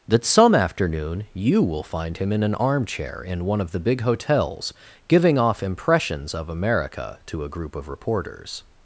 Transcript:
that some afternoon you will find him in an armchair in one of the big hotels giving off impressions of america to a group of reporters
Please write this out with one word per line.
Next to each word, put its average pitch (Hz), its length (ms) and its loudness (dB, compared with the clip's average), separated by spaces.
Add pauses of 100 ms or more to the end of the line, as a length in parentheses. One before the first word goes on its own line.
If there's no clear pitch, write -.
that 117 180 4
some 226 300 8
afternoon 85 760 0
you 135 280 2
will 80 220 0
find 82 340 -6
him 98 160 -2
in 107 100 2
an 107 120 0
armchair 120 680 -2
in 90 240 -4
one 104 160 0
of 87 100 -4
the 95 80 -4
big 120 220 0
hotels 117 720 0 (340)
giving 165 300 6
off 117 260 2
impressions 92 720 0
of 80 160 -6
america 82 760 -4
to 78 160 -6
a 73 60 -8
group 82 260 -8
of 73 120 -8
reporters 78 760 -8 (220)